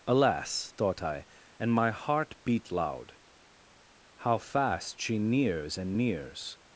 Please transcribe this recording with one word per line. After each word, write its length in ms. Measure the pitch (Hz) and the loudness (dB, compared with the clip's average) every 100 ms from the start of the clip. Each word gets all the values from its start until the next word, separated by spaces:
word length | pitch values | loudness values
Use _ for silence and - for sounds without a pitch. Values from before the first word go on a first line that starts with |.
| - | 4
Alas! 640 | 131 135 73 - - - - | 6 6 4 -4 -6 -8 0
(thought 260 | 101 - | 0 0
I, 240 | 82 73 - - - - | -4 -6 -10 -20 -20 -4
and 140 | 117 | 2
my 180 | 117 113 | 4 2
heart 460 | 110 - 151 151 - | 0 0 0 -2 -6
beat 260 | - 113 - | -2 -2 0
loud) 440 | 87 78 64 58 - - - - - - - - - - - | -2 -2 -4 -12 -20 -20 -20 -20 -20 -20 -20 -20 -20 -20 -6
How 200 | 123 113 | 0 0
fast 640 | - 143 131 85 - - | 0 0 0 0 -4 -8
she 160 | - 110 | -2 0
nears 580 | 107 127 123 82 76 92 | 2 2 2 0 -4 -6
and 220 | 92 101 | -2 0
nears! 600 | 123 82 65 - - - - | 0 -2 -6 -12 -12 -14 -20